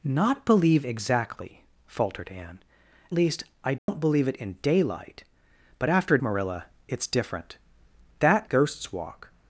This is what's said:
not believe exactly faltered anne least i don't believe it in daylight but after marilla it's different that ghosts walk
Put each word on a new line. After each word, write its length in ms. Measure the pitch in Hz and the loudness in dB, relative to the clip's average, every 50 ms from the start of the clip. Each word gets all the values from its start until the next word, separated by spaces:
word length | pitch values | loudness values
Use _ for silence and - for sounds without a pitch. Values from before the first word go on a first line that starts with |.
| - | -2
not 420 | 147 131 143 196 240 269 - - | -2 0 0 2 0 0 -2 4
believe 400 | - 226 196 170 165 160 151 127 | 4 4 6 6 6 4 4 2
exactly 800 | 123 117 110 - - 127 120 113 - - - 90 - - - _ _ _ _ _ | 0 -8 -6 -2 0 0 0 0 -4 -10 -14 -14 -16 -16 -20 _ _ _ _ _
faltered 440 | _ - - 113 98 - - 90 - | _ -2 -2 -2 -2 -2 -10 -14 -12
anne 320 | 95 92 87 87 90 92 - _ _ _ _ _ _ _ _ _ 175 | -14 -14 -14 -14 -16 -20 -20 _ _ _ _ _ _ _ _ _ 0
least 300 | 170 175 165 - - - _ _ _ - | 0 0 0 0 -6 -12 _ _ _ -4
i 100 | 131 135 | -4 -4
don't 260 | 127 _ - 202 165 | -2 _ -6 -4 -2
believe 280 | 156 156 147 147 135 135 | 0 2 2 2 2 0
it 80 | 131 - | -2 -4
in 160 | 113 98 92 - | -10 -10 -10 -4
daylight 640 | - 147 160 190 175 117 - - - - - - - _ _ _ _ _ _ _ _ _ - _ | 0 2 2 2 2 0 -2 -8 -12 -18 -20 -20 -20 _ _ _ _ _ _ _ _ _ -8 _
but 120 | 127 147 | -2 2
after 280 | 175 190 185 - 165 - | 2 0 4 4 2 2
marilla 440 | 135 110 101 98 98 92 90 87 - _ _ _ _ - | 2 0 -2 -2 -2 -2 -4 -8 -12 _ _ _ _ -10
it's 180 | - - - | -8 -8 -6
different 520 | - - 123 110 - - 85 - _ - _ _ _ _ _ _ _ _ - - _ _ _ | -2 -2 -2 -2 -2 -8 -12 -10 _ -20 _ _ _ _ _ _ _ _ -20 -20 _ _ _
that 300 | 151 151 190 220 - | 4 4 4 2 0
ghosts 480 | - - 127 147 147 - - - - | 0 2 2 2 2 -2 -12 -14 -10
walk 380 | - 90 82 82 - _ - - _ _ _ | -10 -10 -10 -10 -14 _ -20 -20 _ _ _